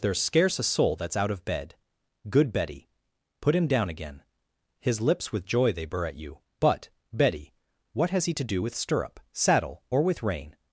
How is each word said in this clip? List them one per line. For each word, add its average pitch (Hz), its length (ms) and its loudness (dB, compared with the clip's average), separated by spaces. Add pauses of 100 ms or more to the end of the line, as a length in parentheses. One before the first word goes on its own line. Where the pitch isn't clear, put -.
There's 101 180 -2
scarce 180 380 2
a 123 60 -4
soul 90 320 2
that's 85 200 -6
out 101 140 0
of 101 160 -6
bed; 76 300 -4 (520)
Good 127 240 4
Betty! 82 380 -4 (500)
put 156 160 2
him 175 120 2
down 120 200 2
again; 78 360 -10 (560)
His 117 200 0
lips 139 320 0
with 98 140 -2
joy 120 280 2
they 82 120 -4
burr 85 220 -4
at 73 80 -8
you, 73 240 -12 (200)
But, - 300 2 (240)
Betty! 104 400 0 (400)
what 156 160 0
has 180 160 0
he 165 80 -2
to 139 100 -4
do 101 200 0
With 113 120 -2
stirrup, - 460 -2 (140)
saddle, 98 560 0
or 131 120 2
with 175 220 0
rein? 76 320 -4 (180)